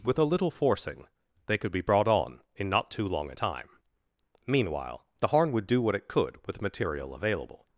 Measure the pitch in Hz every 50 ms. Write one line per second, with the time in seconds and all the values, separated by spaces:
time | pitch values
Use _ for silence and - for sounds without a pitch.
0 | - 120 127 - 156 151 170 180 190 165 - - 147 131 101 - - - - 62
1 | - _ _ _ _ _ _ _ _ - 107 107 - 101 85 90 87 - 101 101
2 | 107 113 110 95 65 58 62 - _ _ _ - 101 95 95 113 - _ - -
3 | 107 95 90 76 73 71 65 - 117 101 73 62 60 - _ _ _ _ _ _
4 | _ _ _ _ _ _ _ _ _ - 131 139 113 85 76 71 65 62 60 -
5 | _ _ _ _ - - - 151 165 160 123 113 104 - 120 127 120 110 98 101
6 | _ - - 151 90 64 - - - - - - 101 98 - - - 85 73 71
7 | 67 67 65 65 92 110 104 80 64 - - - _ _ _